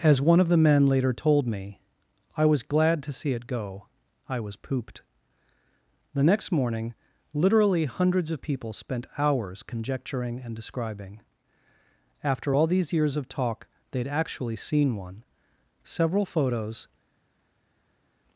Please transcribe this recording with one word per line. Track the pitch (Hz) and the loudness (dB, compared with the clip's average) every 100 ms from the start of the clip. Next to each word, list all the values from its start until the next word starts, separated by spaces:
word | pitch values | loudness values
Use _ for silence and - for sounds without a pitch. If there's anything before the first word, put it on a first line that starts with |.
As | 160 131 | 6 4
one | 143 170 | 6 6
of | 170 | 6
the | 170 | 6
men | 156 143 139 | 6 6 6
later | 135 131 | 4 2
told | 123 156 147 | 0 2 2
me, | 120 101 98 98 _ _ _ _ _ | 2 -4 -6 -14 _ _ _ _ _
"I | - | 0
was | 156 147 | 2 2
glad | - 151 160 165 | 0 2 2 0
to | 139 | -4
see | 131 147 | -4 -2
it | 120 | -4
go; | 120 120 101 98 _ _ _ _ - | -4 -6 -4 -8 _ _ _ _ -6
I | 127 | -6
was | 104 | -6
pooped." | - - 131 117 - _ _ _ _ _ _ _ _ _ _ _ | -10 -4 -4 -4 -18 _ _ _ _ _ _ _ _ _ _ _
The | 139 | 2
next | 143 214 - | 2 2 0
morning | 160 123 113 113 - _ _ _ | -2 0 -2 -6 -10 _ _ _
literally | 143 185 220 208 175 | -2 2 4 2 2
hundreds | 143 - 185 180 156 | -2 0 0 0 -2
of | 156 | -6
people | - 139 113 | -4 -6 -6
spent | - - 123 - - | -10 -6 -8 -6 -2
hours | 147 135 95 92 | 0 0 -2 -10
conjecturing | - 117 113 131 - 131 123 120 | -8 -6 -4 -6 -6 -6 -4 -6
and | 123 113 | -8 -10
describing. | - 127 113 104 98 107 _ _ _ _ _ _ _ _ _ _ | -8 -6 -6 -6 -12 -16 _ _ _ _ _ _ _ _ _ _
After | 147 131 - | -2 -2 0
all | 135 160 | 2 2
these | 185 170 | 2 0
years | 165 151 139 | 0 0 -2
of | 131 | -6
talk | - 123 110 - _ _ | -4 -2 -4 -12 _ _
they'd | 127 123 | -6 -2
actually | 147 160 - 120 | -2 -4 -4 -6
seen | 113 - 147 143 | -6 0 2 2
one. | 107 92 98 _ _ _ _ _ _ | 0 -8 -14 _ _ _ _ _ _
Several | - - 165 190 196 | -14 -2 0 0 -2
photos | 165 131 120 107 110 - _ _ _ _ _ _ _ _ _ _ _ _ _ _ | 0 0 0 -4 -8 -16 _ _ _ _ _ _ _ _ _ _ _ _ _ _